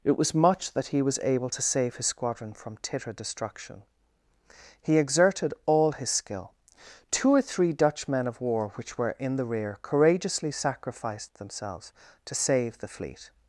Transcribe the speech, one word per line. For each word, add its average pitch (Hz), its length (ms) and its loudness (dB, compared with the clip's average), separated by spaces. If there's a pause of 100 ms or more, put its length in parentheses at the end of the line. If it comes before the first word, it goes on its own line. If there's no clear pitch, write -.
It 139 140 4
was - 160 0
much 170 380 4
that 135 160 -2
he 143 140 0
was 135 200 0
able 127 280 0
to - 120 -6
save 127 340 0
his 123 100 -6
squadron 117 480 -4
from 110 240 -14
titter - 340 -6
destruction. - 720 -10 (960)
He 156 160 4
exerted 156 560 2 (120)
all 156 260 4
his 151 180 -8
skill. - 440 -6 (580)
Two 269 220 4
or 277 80 6
three 175 320 0
Dutch - 340 2
men 131 180 0
of 117 140 -6
war, 113 360 0
which - 220 -10
were 117 220 0
in 135 160 -2
the 131 100 0
rear, 107 360 -4
courageously 160 680 4
sacrificed - 840 -6
themselves 101 540 -10 (320)
to - 100 -12
save 123 440 0
the 101 100 -12
fleet. - 420 -12 (180)